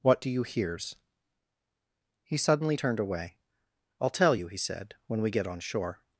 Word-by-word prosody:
What 130 -1 +6
do 130 - -4
you 125 -1 0
hears?" 95 -8 -3 1.3
He 150 - -3
suddenly 155 0 +4
turned 125 -5 0
away. 90 -5 -3 0.6
"I'll - - +3
tell - - +6
you," 90 - -3
he 95 - -12
said, - - -4
"when 110 -1 -1
we 110 - +2
get 95 -2 0
on 90 -1 -7
shore." 85 - -5
110 Hz, 175 wpm, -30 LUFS, 90-130 Hz, 1.3 s, What